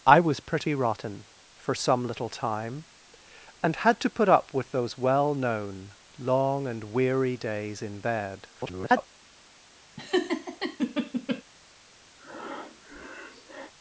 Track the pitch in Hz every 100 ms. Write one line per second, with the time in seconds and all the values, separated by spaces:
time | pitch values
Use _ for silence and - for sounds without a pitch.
0 | - 147 170 139 - 156 - 143 123 107
1 | 113 101 - - - - - 127 - 127
2 | 120 113 117 - 120 107 113 139 160 -
3 | - - - - - - 170 165 220 240
4 | - - 202 160 - 135 123 131 120 -
5 | 127 135 147 143 127 110 101 98 98 -
6 | - - 123 131 135 139 135 113 107 113
7 | 131 131 131 123 113 104 104 104 110 101
8 | 117 113 101 95 - - - 90 95 -
9 | - - - - - - - - - -
10 | - 359 - 320 - - 381 - 285 -
11 | - 247 - - - - - - - -
12 | - - - - - - - - - -
13 | 262 - - - - - - -